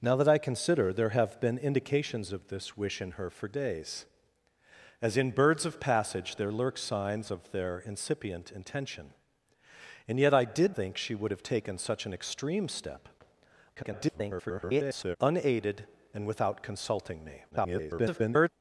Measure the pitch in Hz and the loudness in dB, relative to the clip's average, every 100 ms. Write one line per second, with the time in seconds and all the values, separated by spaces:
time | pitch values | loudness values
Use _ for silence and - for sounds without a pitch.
0 | 120 131 139 151 147 117 - 165 95 92 | 4 6 6 6 2 -2 2 4 4 2
1 | 110 117 110 - 120 123 143 135 - 143 | 2 4 2 2 0 2 2 0 2 0
2 | 147 113 98 98 - 95 - - 101 - | 0 -6 -6 -8 -8 -10 -8 -4 -4 -2
3 | 92 90 90 - 104 127 135 82 78 - | -8 -6 -8 -6 -6 -4 -2 -4 -6 -12
4 | - _ _ _ _ _ _ - - _ | -14 _ _ _ _ _ _ -20 -20 _
5 | 117 110 131 117 143 160 170 - 143 113 | 0 2 2 6 6 6 0 -2 2 4
6 | 104 95 90 - 104 110 127 - - 104 | 4 -4 -6 -4 -2 0 0 -2 -4 -2
7 | 98 107 107 92 - 98 90 90 110 101 | 0 -2 -4 -8 -4 -4 -2 -4 -8 -8
8 | - 156 104 87 90 101 92 143 139 - | -4 -4 -4 -8 -10 -14 -8 -6 -6 -10
9 | 71 - _ _ _ _ _ - - - | -14 -20 _ _ _ _ _ -20 -20 -16
10 | - 123 143 139 120 151 196 185 95 101 | -4 4 6 6 6 2 2 2 -4 -4
11 | - 107 104 101 - 120 104 92 - 110 | -6 -4 -2 -4 0 -2 -2 -8 -4 -4
12 | 107 92 - - 139 190 180 - - 69 | -4 -8 -8 -6 -4 -2 -2 -6 -10 -12
13 | - _ - _ _ _ _ - - 95 | -18 _ -20 _ _ _ _ -12 -10 -2
14 | 156 - 104 92 - 92 90 135 139 - | -2 -2 -4 -4 -6 -6 0 0 0 -4
15 | 92 87 131 175 143 117 101 101 - - | -4 2 2 4 2 2 0 -4 -12 -20
16 | _ 107 104 107 101 - - 101 - 104 | _ -6 -4 0 0 -2 -8 -8 -2 -4
17 | - 82 78 73 - - 92 90 78 85 | -4 -12 -12 -18 -6 -2 0 -2 -4 0
18 | 113 - 113 135 170 _ | -2 2 2 4 2 _